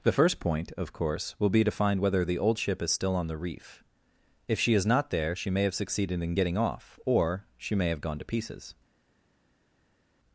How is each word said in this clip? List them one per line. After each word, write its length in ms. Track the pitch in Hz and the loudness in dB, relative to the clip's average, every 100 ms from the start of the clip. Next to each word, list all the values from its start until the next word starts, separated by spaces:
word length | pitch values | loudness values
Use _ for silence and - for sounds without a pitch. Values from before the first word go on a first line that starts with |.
"The 80 | 117 | 2
first 280 | 117 170 - | 4 4 4
point, 320 | 87 78 85 - | -2 -2 -4 -6
of 160 | 87 | -8
course, 420 | - 80 78 - - | -2 -2 -2 -8 0
will 140 | 104 | 4
be 120 | 110 | 4
to 80 | 107 | 4
find 280 | - 104 98 | 2 0 2
whether 260 | 98 92 | 2 2
the 140 | 85 90 | 0 2
old 180 | 101 113 | 2 0
ship 240 | - 92 | -2 -2
is 100 | 85 | -2
still 240 | - 95 | -2 0
on 140 | 92 82 | 0 -2
the 100 | 80 | -4
reef. 460 | 87 71 - - _ _ _ _ _ _ - | -6 -8 -14 -20 _ _ _ _ _ _ -4
If 100 | 110 | -2
she 160 | - | 4
is 120 | 107 95 | 4 4
not 240 | 127 - | 0 0
there 260 | 85 78 90 | -2 -2 -2
she 140 | 101 | -2
may 140 | 95 | 0
have 100 | 101 | 0
succeeded 480 | - 101 - 95 90 | -2 -4 -2 -2 -2
in 140 | 85 | 0
getting 220 | 87 90 92 | 0 0 0
off, 440 | 110 58 - - | -2 -4 -14 -8
or 420 | - 117 82 95 - _ | 0 2 2 -2 -10 _
she 180 | - | -4
may 140 | 104 87 | 0 0
have 140 | 80 | -2
gone 180 | 80 76 | -4 -6
to 60 | - | -4
pieces. 500 | 113 - - - - _ _ _ _ _ _ _ _ _ _ _ _ _ _ _ | -6 -6 -14 -16 -20 _ _ _ _ _ _ _ _ _ _ _ _ _ _ _